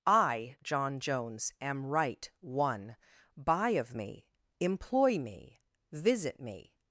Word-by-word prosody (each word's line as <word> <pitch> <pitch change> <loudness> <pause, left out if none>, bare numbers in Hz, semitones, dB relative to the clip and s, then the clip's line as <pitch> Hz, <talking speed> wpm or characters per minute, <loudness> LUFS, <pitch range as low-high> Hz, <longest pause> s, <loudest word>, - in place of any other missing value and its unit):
I, 125 - +5
John 140 -2 -1
Jones, 120 -5 -2
am 135 0 -3
right 155 +3 0
one. 125 -5 -2 0.4
Buy 165 - +3
of 125 - 0
me. 105 -4 -10 0.3
Employ 230 +6 +3
me. 110 -9 -11 0.3
Visit 220 +10 +1
me. 105 - -13
140 Hz, 115 wpm, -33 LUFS, 120-165 Hz, 0.4 s, I